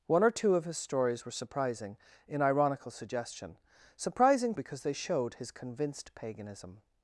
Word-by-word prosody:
One 170 +5 +6
or 230 - +8
two 210 -4 +3
of 175 -1 +1
his 165 -3 -6
stories 125 -3 0
were 120 - -10
surprising 120 -7 -4 0.3
in 145 -1 -3
ironical 140 -2 +3
suggestion; 120 +1 -8 0.4
surprising 245 +3 +4
because 140 -5 -9
they 145 - -1
showed 125 -4 -2
his 125 -4 -10
convinced 135 +3 -7
paganism. 105 -3 -12
135 Hz, 155 wpm, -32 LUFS, 120-160 Hz, 0.4 s, or